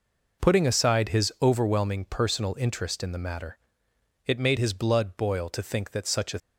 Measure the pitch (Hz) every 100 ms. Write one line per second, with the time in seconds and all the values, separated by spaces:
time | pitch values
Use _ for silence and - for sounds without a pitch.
0 | _ _ _ _ - 190 147 - 123 113
1 | 110 113 101 - 131 120 110 104 101 98
2 | 95 - 117 - 101 135 123 - 87 -
3 | 92 87 90 85 82 - _ _ _ _
4 | _ _ - 123 131 135 120 95 113 117
5 | 104 - 107 95 87 - - 110 98 107
6 | - - - 101 _